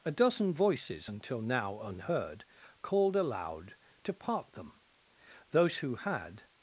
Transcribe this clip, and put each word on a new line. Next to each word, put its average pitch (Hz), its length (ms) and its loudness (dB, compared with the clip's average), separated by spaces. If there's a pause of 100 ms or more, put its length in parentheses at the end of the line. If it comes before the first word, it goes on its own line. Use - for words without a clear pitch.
A 165 80 -2
dozen 220 400 4
voices, 151 600 2
until 107 320 -4
now 110 400 0
unheard, 101 640 -4 (380)
called 196 340 2
aloud 92 580 -2 (300)
to 190 80 -2
part - 400 -4
them. - 260 -14 (720)
Those 170 280 4
who 127 180 -2
had 104 480 -4 (180)